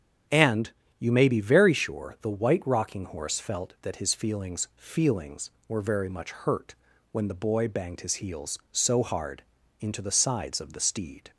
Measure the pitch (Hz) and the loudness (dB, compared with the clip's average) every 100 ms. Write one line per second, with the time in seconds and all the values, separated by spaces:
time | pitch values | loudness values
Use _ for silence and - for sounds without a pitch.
0 | _ _ _ 147 147 110 113 _ _ _ | _ _ _ 6 6 4 -2 _ _ _
1 | 117 123 135 117 104 156 202 135 - 73 | 2 6 6 4 6 6 6 4 -2 -6
2 | 67 - 110 101 117 165 135 120 107 101 | -12 -8 -6 0 2 2 2 0 0 -6
3 | 90 87 76 - - 92 92 - 101 - | -8 -8 -6 -6 -6 -6 -8 -8 -8 -4
4 | 98 - 113 104 92 87 - _ - - | -4 -2 -2 -2 -6 -6 -8 _ -6 2
5 | 160 98 73 73 - _ _ 113 104 104 | 2 2 -4 -12 -14 _ _ -4 0 0
6 | 95 92 - - - 123 - - _ _ | -2 -6 -10 -4 -2 -2 -4 -20 _ _
7 | _ 113 104 92 110 110 113 101 87 85 | _ -4 -2 -2 0 0 0 -4 -8 -8
8 | 90 - 101 80 73 - _ - - 123 | -6 -6 -6 -8 -8 -10 _ -2 2 2
9 | 120 90 76 69 _ _ _ _ 107 104 | 2 -2 -4 -10 _ _ _ _ -6 -6
10 | 98 - - 120 71 - 71 - - - | -2 2 2 0 -4 -8 -8 -4 -4 -2
11 | 80 67 - | -8 -12 -20